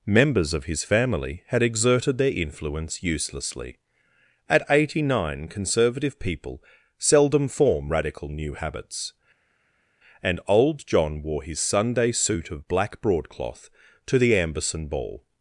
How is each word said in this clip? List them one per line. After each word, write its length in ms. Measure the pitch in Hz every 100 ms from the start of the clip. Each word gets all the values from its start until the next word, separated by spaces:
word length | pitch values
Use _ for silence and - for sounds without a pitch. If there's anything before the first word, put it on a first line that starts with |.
Members 500 | - 104 151 110 76
of 100 | 80
his 180 | 71 80
family 600 | - 107 127 87 67 82 _
had 140 | 120
exerted 560 | 120 110 123 123 147 127
their 140 | 135
influence 720 | - 78 - 78 76 80 -
uselessly, 760 | 90 76 - 69 - 64 62 - _ _ _ _ _ _ _
at 160 | 156 -
eighty 360 | 143 151 160
nine 440 | 147 123 80 69 80
conservative 720 | 101 92 113 120 127 143 -
people 440 | 92 80 67 64 _ _ _ _
seldom 500 | - 147 143 147 139
form 440 | - 139 78 71
radical 400 | 80 76 - 73
new 240 | 76 76
habits, 600 | 69 78 - - - - _ _ _ _ _ _ _ _ _ _ _
and 200 | 95 87
old 400 | - 104 143 156
John 360 | - 98 76 76
wore 200 | 76 73
his 200 | 78 76
"Sunday 500 | - 101 113 123 120
suit" 400 | 113 - 87 -
of 160 | 76 -
black 340 | 90 104 -
broadcloth 680 | 110 85 71 - 60 - - _ - _ -
to 120 | 131
the 160 | 120
Amberson 540 | 104 82 73 - 80 76
ball. 340 | 73 53 50 _ _